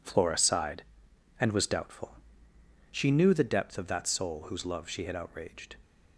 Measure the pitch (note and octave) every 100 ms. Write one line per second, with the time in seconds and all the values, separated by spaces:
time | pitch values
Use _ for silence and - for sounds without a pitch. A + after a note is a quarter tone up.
0 | - - E2+ D#2+ - F2 D#2 C#2+ - -
1 | - _ _ - A#2 G2+ - F2+ - -
2 | - - - - - - - - - -
3 | C#3 C#3+ F#3 D#3+ A#2+ G2+ - - F2 F2
4 | - - F2+ D#2 D2+ F2+ F2+ E2+ E2 -
5 | E2+ F2 E2+ - E2 - - - - _
6 | _